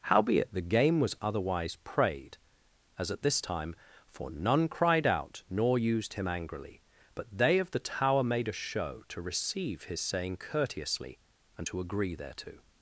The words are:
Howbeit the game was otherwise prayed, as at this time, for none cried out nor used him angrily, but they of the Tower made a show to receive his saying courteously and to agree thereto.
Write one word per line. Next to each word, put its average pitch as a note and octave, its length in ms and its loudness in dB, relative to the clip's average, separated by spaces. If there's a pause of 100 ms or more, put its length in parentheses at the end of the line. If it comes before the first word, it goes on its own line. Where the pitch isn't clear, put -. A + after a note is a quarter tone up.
Howbeit G#3+ 500 4
the F#2 80 -2
game A#2+ 380 4
was B2 220 2
otherwise F#2 640 -2
prayed, D2+ 540 0 (600)
as F2+ 140 -2
at - 100 -6
this C#3+ 200 2
time, E2 360 -4 (320)
for C2+ 220 -8
none B2 380 2
cried E3 380 2
out E2+ 440 0
nor A#2 280 2
used A2+ 360 0
him F#2+ 140 -2
angrily, E2 540 -6 (320)
but - 180 -8
they B2 260 4
of F#3 140 -2
the B2 80 0
Tower C3+ 440 2
made A#2+ 240 0
a G#2 40 -2
show - 580 -4
to - 120 -8
receive G#2 600 -4
his E2+ 160 -6
saying F#2 380 -2
courteously - 840 -4 (380)
and E2+ 100 -6
to F#2 140 -4
agree F#2 360 -2
thereto. D2 440 -10 (220)